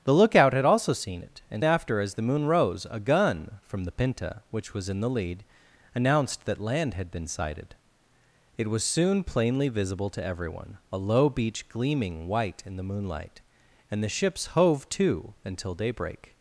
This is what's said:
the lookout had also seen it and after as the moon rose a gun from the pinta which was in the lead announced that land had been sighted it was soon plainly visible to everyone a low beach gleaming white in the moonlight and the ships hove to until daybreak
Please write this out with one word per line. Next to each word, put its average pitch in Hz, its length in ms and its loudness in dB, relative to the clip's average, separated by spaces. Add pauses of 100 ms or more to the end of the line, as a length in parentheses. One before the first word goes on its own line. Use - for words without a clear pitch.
the 135 120 4
lookout 170 380 8
had 131 120 2
also 180 280 4
seen 90 280 -6
it - 200 -18 (100)
and 110 120 -2
after 156 380 2
as 101 140 -4
the 113 80 -4
moon 143 220 0
rose 143 440 0
a 113 100 -8
gun 110 640 0
from 95 220 -6
the 87 60 -4
pinta - 580 -4
which - 240 -8
was 98 160 -4
in 98 120 -2
the 117 80 0
lead 98 340 -4 (500)
announced 131 520 0
that 107 140 -2
land 120 360 -2
had 90 160 -6
been 82 160 -6
sighted - 480 -8 (800)
it 107 140 -2
was 110 120 0
soon 185 400 2
plainly 131 460 0
visible 101 420 -2
to - 140 -8
everyone 87 540 -8 (120)
a 98 60 -4
low 113 320 4
beach 117 400 -2
gleaming 110 580 -2
white 104 380 -2
in 98 120 -10
the 95 60 -6
moonlight 95 580 -6 (500)
and 104 120 -2
the 104 60 -2
ships - 380 -2
hove 160 420 2
to 143 460 -2 (100)
until 95 300 -6
daybreak 101 640 -6